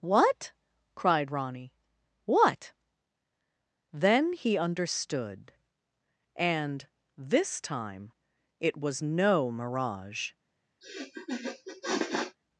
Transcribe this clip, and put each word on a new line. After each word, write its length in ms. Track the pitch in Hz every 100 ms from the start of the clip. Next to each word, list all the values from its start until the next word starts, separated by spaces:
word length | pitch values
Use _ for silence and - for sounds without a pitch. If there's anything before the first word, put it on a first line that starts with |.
"What?" 500 | 170 208 427 - - _ _ _ _
cried 360 | - 185 160 139
Ronnie. 460 | 143 131 127 127 _ _ _ _ _
"What?" 480 | - 330 453 - - _ _ _ _ _ _ _ _ _ _ _ _
Then 400 | 147 185 240 330
he 240 | 359 240 196
understood; 960 | 170 175 175 - - 139 110 98 - _ _ _ _ _ _ _ _
and, 520 | - 175 160 147 139 - _ _ -
this 440 | 135 254 392 -
time, 520 | - 139 107 95 104 _ _ _ _ _
it 160 | 160 147
was 260 | 147 131
no 480 | 151 160 202 180 127
mirage. 840 | 117 120 131 123 98 95 107 - _ _ _ _ _ - - 277 - - 247 240 - 370 - 359 370 - - 359 _ _